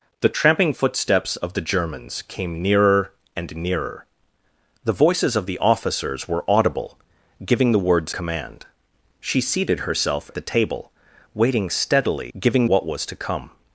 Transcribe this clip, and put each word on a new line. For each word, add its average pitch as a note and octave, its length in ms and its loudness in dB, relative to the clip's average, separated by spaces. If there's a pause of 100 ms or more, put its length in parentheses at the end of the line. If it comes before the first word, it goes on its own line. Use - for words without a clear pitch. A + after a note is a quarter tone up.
(200)
The A#2 80 4
tramping D#3+ 440 2
footsteps - 640 0
of - 180 -6
the F#2+ 80 -4
Germans D#2 600 -4
came E2+ 400 -6
nearer G2 500 4 (240)
and E2+ 180 -8
nearer. D#2+ 520 -4 (800)
The A2+ 80 0
voices C#3+ 420 2
of G2 100 0
the F#2+ 120 -4
officers D#2+ 680 0
were E2+ 240 -2
audible, E2+ 480 2 (460)
giving B2 300 2
the G2 120 2
words E2+ 280 2
command. D#2+ 540 -8 (540)
She - 220 -2
seated B2 380 -2
herself D#2 540 -4
the - 60 -8
table, - 500 -2 (440)
waiting A2 340 2
steadily D#2+ 680 0
giving A#2+ 300 2
what G2 220 2
was D2+ 200 -4
to F2 100 -10
come. D#2 340 -6 (240)